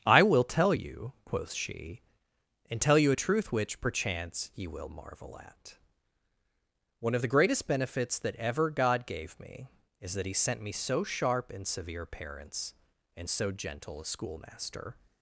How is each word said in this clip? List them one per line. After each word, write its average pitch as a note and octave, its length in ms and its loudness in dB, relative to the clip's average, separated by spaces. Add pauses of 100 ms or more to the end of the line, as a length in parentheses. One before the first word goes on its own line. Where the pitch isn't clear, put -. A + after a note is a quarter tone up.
"I C3+ 180 10
will D#3+ 200 8
tell F3+ 300 4
you," A2 400 -4 (140)
quoth E2+ 260 -4
she, - 480 -8 (680)
"and A#2 100 -4
tell D3 180 6
you D3 140 6
a C3 60 6
truth G#3 340 0
which, G#2+ 300 -2
perchance, F2 760 -4
ye F#2+ 140 -8
will D2+ 200 -8
marvel - 520 -14
at. - 360 -20 (1200)
One A#2 160 0
of A#2+ 60 2
the B2+ 60 -2
greatest F3 380 4
benefits C3 540 -2
that G#2+ 160 -4
ever B2 340 0
God B2 360 2
gave D#2+ 340 -10
me - 260 -14 (340)
is F#2 140 -6
that F#2+ 120 -2
He F#2+ 80 -4
sent A#2 280 2
me G#2 80 -6
so C3 320 0
sharp B2 500 -2
and G2 140 -8
severe E2+ 400 -4
parents D2 680 -10 (420)
and F2 120 -6
so G2+ 220 2
gentle D#2 500 -8
a D#2 40 -14
schoolmaster. - 920 -8 (280)